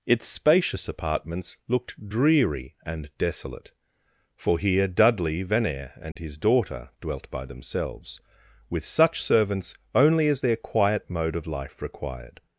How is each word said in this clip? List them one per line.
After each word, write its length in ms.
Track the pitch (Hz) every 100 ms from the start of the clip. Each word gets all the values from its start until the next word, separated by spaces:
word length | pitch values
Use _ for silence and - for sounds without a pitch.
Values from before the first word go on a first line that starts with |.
Its 200 | - 117
spacious 600 | - - 147 180 - - -
apartments 680 | - 80 76 80 85 - - -
looked 420 | 123 - - 104
dreary 640 | 110 147 160 98 69 64 _ 85
and 240 | 80 71 _
desolate; 540 | 85 - 67 62 - _ _ _ _ _ _ _
for 240 | - 85
here 260 | 98 92 95
Dudley 560 | 92 110 107 82 80
Venner 500 | 92 110 104 69 67 -
and 200 | 80 -
his 180 | 80 73
daughter 520 | - 127 - 64 60 _
dwelt 280 | 80 71 -
by 140 | 67 65
themselves, 760 | 64 - 92 73 57 - - _ _ _ _ _
with 160 | 85 -
such 380 | - 160 -
servants 520 | - 117 101 98 - - _ 123
only 320 | 147 165 151
as 160 | 143
their 160 | 123 113
quiet 520 | - 113 101 104 -
mode 280 | 87 82 82
of 100 | 80
life 340 | 71 69 -
required. 600 | 71 - 71 62 58 - _